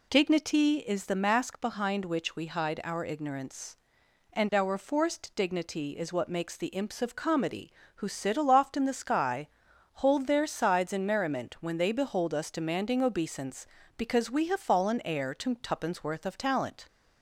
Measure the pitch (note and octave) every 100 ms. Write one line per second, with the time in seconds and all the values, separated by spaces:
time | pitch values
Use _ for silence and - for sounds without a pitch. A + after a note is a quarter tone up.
0 | _ C4+ D4+ D#4 - D4+ D4 D4 - G3+
1 | - F#3+ G3 A#3 B3+ - A#3+ G3+ G3+ G3+
2 | F#3 E3 - - E3 E3+ D#3 D#3+ - E3+
3 | - D3+ D3 C3+ C3+ - - - _ _
4 | _ _ _ - G#3+ G#3 F#3+ G3 - D4
5 | E4 - - - F#3 F3+ - F3 D3 -
6 | E3 F3 - F3 E3+ - E3+ F#3 G#3 -
7 | A#3+ - D#4+ D#4 F3+ G#2+ - - - -
8 | G3+ - G3 C4 C#4+ C4 C#4 D4 C4+ B3+
9 | - G#3 C3+ B2 D3 _ _ - _ -
10 | C4+ C#4+ C4 D4 D4+ - A3 F3+ F3+ G3
11 | F#3+ G#3+ E3 C3+ A#2 - E3 E3 F3+ A3+
12 | C4+ F#3+ E3+ D3+ D#3 - D#3+ E3+ G#3 B3+
13 | B3+ G3 D#3+ - C3+ - - - - -
14 | A3+ A#3+ A3+ C4+ E4 F#4+ - F#3+ G3 A#3
15 | - D3+ C3 C#3+ C4 A#3 - - D#3+ F3
16 | D3+ D#3 F#3+ - C4+ C4 C3 - - _
17 | _ _